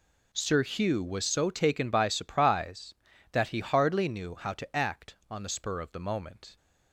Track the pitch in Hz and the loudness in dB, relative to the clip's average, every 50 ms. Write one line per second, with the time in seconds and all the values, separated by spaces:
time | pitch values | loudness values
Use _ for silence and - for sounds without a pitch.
0 | _ _ _ _ _ _ _ - - - 156 143 131 - - - 214 190 143 104 | _ _ _ _ _ _ _ -6 0 4 4 4 4 2 -2 0 2 2 2 2
1 | 90 87 95 98 - - - 143 156 185 - - 170 151 143 - 135 117 117 110 | 0 -2 -4 -4 -2 -2 0 0 0 -2 0 2 2 2 4 2 -2 2 4 4
2 | 110 104 - - - - - - 147 135 107 87 82 87 95 - - - - _ | 4 4 0 -4 -6 -2 2 4 4 4 4 2 -2 -6 -10 -16 -18 -18 -20 _
3 | _ _ _ - _ _ - 120 110 - - 113 101 - - 139 139 156 180 196 | _ _ _ -20 _ _ 0 0 0 0 -2 -6 -2 2 4 4 4 4 2 2
4 | 190 156 113 98 92 87 85 - - 104 92 - - - - 147 139 107 - _ | 0 0 -2 -4 -6 -8 -8 -6 -6 -6 -6 -6 -10 -4 -2 -2 -2 -2 -4 _
5 | - - - _ _ _ 110 104 98 87 - - - 107 95 87 82 - - 87 | -16 -20 -20 _ _ _ -10 -8 -8 -8 -8 -6 -6 -4 -4 -4 -6 -8 -8 -6
6 | 87 101 107 107 - 73 - - - - - _ _ _ _ _ _ _ | -4 -4 -4 -4 -6 -10 -16 -18 -20 -20 -20 _ _ _ _ _ _ _